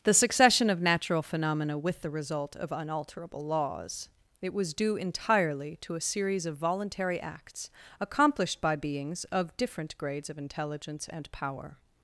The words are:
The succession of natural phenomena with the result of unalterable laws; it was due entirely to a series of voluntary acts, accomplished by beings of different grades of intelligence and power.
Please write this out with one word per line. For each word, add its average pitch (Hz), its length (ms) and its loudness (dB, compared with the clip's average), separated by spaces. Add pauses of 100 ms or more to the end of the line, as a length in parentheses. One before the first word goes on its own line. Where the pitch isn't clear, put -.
The 208 120 6
succession 240 560 8
of 175 100 0
natural 170 400 4
phenomena 151 560 0
with 170 240 -2
the 160 80 -6
result 147 460 -6
of 147 160 -6
unalterable 151 720 -6
laws; 143 640 -2 (320)
it 185 120 -4
was 180 220 -2
due 214 220 2
entirely 165 880 0
to 170 120 -6
a 165 60 -4
series 196 440 -2
of 160 120 -4
voluntary 180 640 0
acts, - 500 -12 (300)
accomplished 277 600 2
by 156 140 2
beings 147 520 -4
of 180 300 -2
different 165 400 -4
grades 143 320 -6
of 151 120 -10
intelligence 151 720 -6
and 156 220 -10
power. - 440 -8 (280)